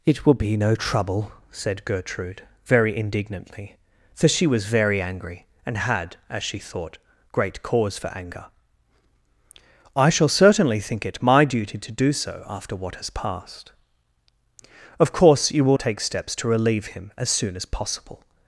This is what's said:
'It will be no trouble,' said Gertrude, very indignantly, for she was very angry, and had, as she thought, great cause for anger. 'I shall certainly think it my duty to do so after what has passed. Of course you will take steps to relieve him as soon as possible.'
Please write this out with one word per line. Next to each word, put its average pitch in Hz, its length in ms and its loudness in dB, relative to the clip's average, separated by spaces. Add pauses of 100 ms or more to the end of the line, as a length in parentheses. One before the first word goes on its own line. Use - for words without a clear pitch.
'It - 220 2
will 147 80 8
be 107 240 0
no 107 160 2
trouble,' 101 580 -2 (200)
said - 340 -6
Gertrude, 92 560 -8 (240)
very 113 300 4
indignantly, 101 800 -6 (400)
for - 120 4
she 170 200 2
was 117 180 0
very 104 340 2
angry, 90 460 -10 (180)
and 123 140 -6
had, 98 400 -4 (100)
as 107 160 -8
she - 140 -8
thought, - 400 -10 (340)
great 101 300 -2
cause 110 380 0
for - 80 -10 (100)
anger. 92 280 -14 (1500)
'I 139 140 6
shall 165 180 4
certainly 180 520 6
think 104 260 -6
it 95 160 -8
my 131 240 6
duty 117 320 -4
to 104 140 -12
do 131 220 2
so 87 340 -8
after 101 280 -10
what 92 200 -8
has - 160 -12
passed. - 640 -10 (1300)
Of 156 120 2
course 151 400 6
you 147 120 2
will 131 140 4
take 117 280 -2
steps - 360 -6
to 117 120 -4
relieve 113 380 0
him 95 300 -14
as 123 140 -4
soon 95 240 -2
as 92 100 -10
possible.' - 600 -10 (220)